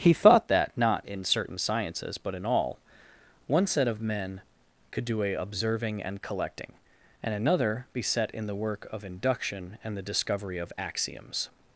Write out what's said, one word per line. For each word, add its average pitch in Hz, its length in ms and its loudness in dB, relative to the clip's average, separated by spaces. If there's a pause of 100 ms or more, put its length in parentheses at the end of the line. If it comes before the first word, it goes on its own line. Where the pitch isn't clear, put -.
He 170 120 8
thought - 340 10
that, 92 280 2
not 113 320 2
in 95 180 -6
certain - 340 -2
sciences, 95 580 -4
but 95 160 -4
in 92 100 -6
all, 101 360 0 (680)
one 180 220 2
set 139 200 2
of 110 140 -2
men 98 400 -4 (480)
could - 160 -4
do 113 160 0
a 98 140 0
observing 107 680 -2
and 98 220 -6
collecting, - 480 -6 (520)
and 107 120 -2
another 120 580 0
be 120 80 -4
set - 320 -2
in 110 140 -6
the 101 80 -4
work 107 380 -4
of 104 100 -8
Induction 98 800 -4
and 107 140 -6
the 98 40 -6
discovery 98 560 -4
of 85 200 -6
"axioms." 73 720 -8 (260)